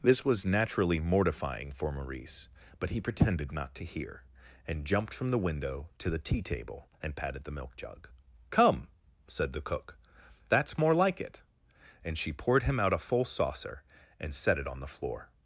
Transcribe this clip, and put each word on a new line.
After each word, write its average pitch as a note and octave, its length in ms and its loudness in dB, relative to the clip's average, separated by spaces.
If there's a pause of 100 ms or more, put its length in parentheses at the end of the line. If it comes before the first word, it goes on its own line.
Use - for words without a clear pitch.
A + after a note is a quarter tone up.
This C3 220 6
was A2+ 220 2
naturally F#2+ 520 2
mortifying D#2 720 2
for D2+ 200 -4
Maurice, C2+ 580 -8 (300)
but - 100 -2
he A#2 100 -2
pretended F2 520 2
not C#2+ 240 -6
to - 80 -8
hear, - 400 -10 (440)
and D2+ 200 -4
jumped G#2 260 0
from B2+ 160 -4
the B2 80 2
window D2 520 -2 (100)
to F#2 100 -2
the E2 80 0
tea A#2 240 0
table - 460 -6 (160)
and D2+ 120 -6
patted C#2 280 -6
the - 80 -8
milk C2+ 240 -8
jug. - 340 -14 (400)
'Come,' A3 380 4 (400)
said C2+ 260 -2
the D2 80 -4
cook, - 380 -6 (500)
'that's C3+ 300 2
more D#3 160 4
like F#3 260 2
it,' - 220 -12 (600)
and E2 140 -4
she D#2 160 -4
poured B2+ 300 2
him B2+ 160 0
out F#2+ 140 2
a F2+ 40 2
full B2 280 0
saucer - 580 -2 (360)
and D2+ 140 -4
set - 240 4
it C#2 100 -6
on C2+ 120 -8
the C2 140 -10
floor. - 360 -6 (160)